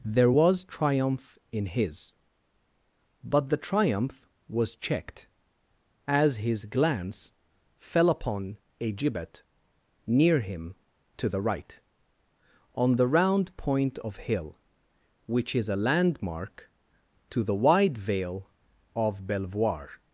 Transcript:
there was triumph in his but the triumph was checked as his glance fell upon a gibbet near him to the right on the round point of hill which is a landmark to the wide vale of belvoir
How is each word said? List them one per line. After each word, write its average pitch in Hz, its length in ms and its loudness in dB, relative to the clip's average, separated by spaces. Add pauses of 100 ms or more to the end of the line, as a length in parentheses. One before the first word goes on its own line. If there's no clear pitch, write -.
there 123 280 4
was 170 340 4
triumph 135 720 -2 (140)
in 104 140 -2
his 90 480 -4 (1080)
but 135 280 -2
the 147 80 0
triumph 139 720 -2 (180)
was 110 280 -2
checked - 520 -8 (800)
as 143 300 2
his 110 260 -2
glance 113 680 -2 (460)
fell 170 300 2
upon 101 480 -2 (240)
a 113 140 -2
gibbet 104 480 -6 (640)
near 147 340 4
him 92 340 -8 (440)
to 117 100 -2
the 98 140 -2
right 101 360 -4 (960)
on 123 220 2
the 123 120 4
round 185 500 2
point 139 400 -2
of 107 180 -8
hill 90 420 -4 (680)
which 120 280 -2
is 110 140 0
a 101 80 -2
landmark 113 960 -2 (580)
to 117 160 -2
the 101 100 0
wide 151 440 4
vale 95 500 -4 (480)
of 101 320 -2
belvoir 98 720 -4 (140)